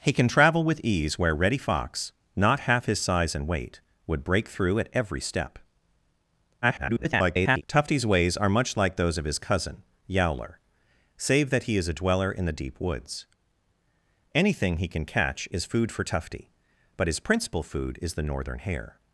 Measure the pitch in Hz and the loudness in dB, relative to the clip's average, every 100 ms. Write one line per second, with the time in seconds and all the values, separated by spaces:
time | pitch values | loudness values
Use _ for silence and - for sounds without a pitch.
0 | - 135 120 - 156 165 160 - - 92 | 2 2 4 6 6 6 0 0 0 0
1 | 76 - 85 76 90 135 - 76 60 - | 0 0 0 2 2 0 -2 -2 -4 -10
2 | - _ _ - 101 135 - 123 - 104 | -10 _ _ 2 2 2 0 0 0 -2
3 | - 90 82 76 73 82 60 - _ _ | 0 0 0 -2 -4 -4 -6 -16 _ _
4 | - 78 73 95 110 - 92 104 - 127 | -6 -4 0 0 0 -2 0 0 0 -4
5 | 110 67 - - 76 - _ _ _ _ | -4 -6 -4 -6 -6 -12 _ _ _ _
6 | _ _ _ _ _ _ 120 - - 117 | _ _ _ _ _ _ -2 -2 -2 -2
7 | - 107 92 90 95 131 - 143 147 147 | 0 2 2 2 2 0 2 0 2 0
8 | 117 92 87 - 101 107 131 - 95 90 | 4 4 4 2 2 2 2 0 0 2
9 | 87 82 76 73 - 95 - - - _ | 0 0 -4 -6 -2 -2 -2 -12 -20 _
10 | - 92 87 65 58 - _ _ _ _ | -4 0 2 0 -8 -16 _ _ _ _
11 | _ _ - 135 139 131 - 104 85 80 | _ _ 2 2 2 0 2 0 0 -2
12 | 92 92 95 - 87 73 67 - 90 64 | 0 2 0 0 -2 -2 -8 -6 -4 -4
13 | - - - _ _ _ _ _ _ _ | -8 -14 -16 _ _ _ _ _ _ _
14 | _ _ _ 143 202 - 92 85 90 - | _ _ _ 2 2 2 0 0 -2 -4
15 | 76 117 71 - - 90 - 117 113 - | -2 0 0 -4 -8 -6 -2 0 0 -2
16 | 95 85 - - - _ _ _ _ - | -2 -4 -4 -14 -16 _ _ _ _ -2
17 | 87 78 - 220 - 85 71 73 65 65 | -2 -2 -2 -2 -2 -6 -4 -6 -6 -6
18 | 85 - 76 67 62 62 104 73 55 _ | -8 -4 -4 -4 -6 -8 -6 -6 -8 _
19 | _ | _